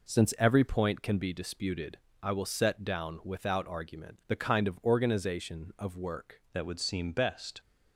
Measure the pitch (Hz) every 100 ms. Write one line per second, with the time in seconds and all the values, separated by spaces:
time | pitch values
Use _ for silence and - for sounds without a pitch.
0 | - - 107 - 113 135 131 - 104 101
1 | - 101 95 87 - - 95 87 76 -
2 | _ _ 98 98 95 - 110 104 98 90
3 | 80 82 92 92 101 95 92 85 82 82
4 | 78 - - 107 - 113 98 90 117 120
5 | 120 107 92 87 - 82 80 - 101 90
6 | 90 80 - - _ 92 82 85 - 92
7 | 87 85 123 - - - _ _ _